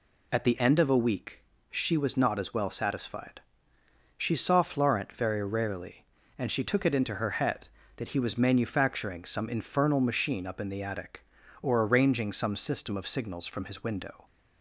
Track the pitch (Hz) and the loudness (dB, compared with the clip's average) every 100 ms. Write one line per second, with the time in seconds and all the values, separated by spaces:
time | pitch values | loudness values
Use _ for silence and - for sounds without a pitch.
0 | _ _ _ 127 123 120 123 151 143 131 | _ _ _ 0 2 4 4 6 6 4
1 | 117 98 - - _ _ _ - - 160 | 4 0 -6 -20 _ _ _ -6 -2 0
2 | 139 131 123 104 92 113 98 - 104 98 | 2 2 2 2 -2 -2 -2 -2 -2 -2
3 | - 101 - - _ _ _ _ _ _ | -8 -12 -12 -20 _ _ _ _ _ _
4 | _ _ - 156 - 180 170 - 143 107 | _ _ -2 0 4 4 2 0 2 2
5 | - - 113 107 101 113 110 95 90 - | -2 -2 0 0 0 0 0 -2 -8 -16
6 | _ _ _ - 127 - - 202 175 139 | _ _ _ -6 -4 -2 0 0 2 0
7 | 123 95 110 - 123 - - _ - - | 0 -2 -2 0 -2 -4 -12 _ -20 -10
8 | 120 139 120 120 127 127 117 147 135 - | -4 -2 -2 2 4 4 2 2 0 0
9 | 107 92 87 - 107 117 - - 147 143 | -8 -8 -6 -6 -4 -6 -2 0 2 2
10 | 123 - - 107 92 - 104 98 98 95 | 2 0 -2 -4 -6 -6 -6 -6 -6 -8
11 | - - _ _ - - 147 120 107 123 | -10 -18 _ _ -20 -6 0 2 6 6
12 | 135 120 107 - 110 101 - 143 - 101 | 6 4 -2 -2 -2 -2 -2 -2 -2 -4
13 | - - 107 87 87 - 95 95 117 101 | -2 -4 -4 -8 -8 -8 -8 -8 -6 -6
14 | 87 - - _ _ _ | -8 -16 -20 _ _ _